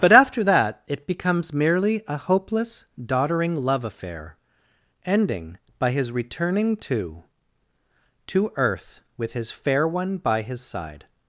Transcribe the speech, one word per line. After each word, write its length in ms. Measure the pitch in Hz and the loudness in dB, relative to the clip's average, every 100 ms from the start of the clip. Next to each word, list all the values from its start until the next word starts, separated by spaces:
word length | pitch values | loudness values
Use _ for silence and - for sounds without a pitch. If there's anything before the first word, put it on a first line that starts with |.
But 100 | 180 | 10
after 320 | 226 269 - | 8 8 0
that 380 | 196 165 107 - - | 4 4 2 -4 -8
it 180 | 143 - | -8 -4
becomes 460 | 175 185 175 165 | -4 0 0 -2
merely 520 | 147 156 175 208 220 214 | 0 2 2 0 -2 -4
a 80 | 147 | -8
hopeless, 720 | - 190 196 220 226 - - - | 0 0 0 -4 -4 -10 -18 -16
doddering 580 | 117 131 139 165 170 | -4 -2 0 -2 -2
love 300 | 165 127 135 | -2 0 -2
affair 540 | 117 - 90 82 78 - _ _ _ _ _ _ | -4 -8 -10 -10 -12 -18 _ _ _ _ _ _
ending 540 | - 208 196 95 82 87 _ _ | -2 0 0 -4 -8 -16 _ _
by 140 | 127 | -2
his 180 | 135 123 | 0 -2
returning 680 | 123 120 - 170 196 220 220 | -4 -6 -4 -2 0 0 -4
to 460 | - 117 87 80 - _ _ _ _ _ _ _ _ _ - | -2 -4 -4 -10 -20 _ _ _ _ _ _ _ _ _ -2
to 220 | 190 214 - | 0 0 0
Earth 460 | 123 92 - - _ - | 0 -2 -10 -20 _ -8
with 160 | 117 | -6
his 180 | 123 110 | -4 -8
fair 340 | - 147 135 160 | -4 0 2 0
one 300 | 175 185 190 | -2 -4 -2
by 260 | 127 110 | 0 0
his 200 | 107 123 | -2 -8
side. 420 | - 98 80 76 - _ | -8 -8 -8 -12 -20 _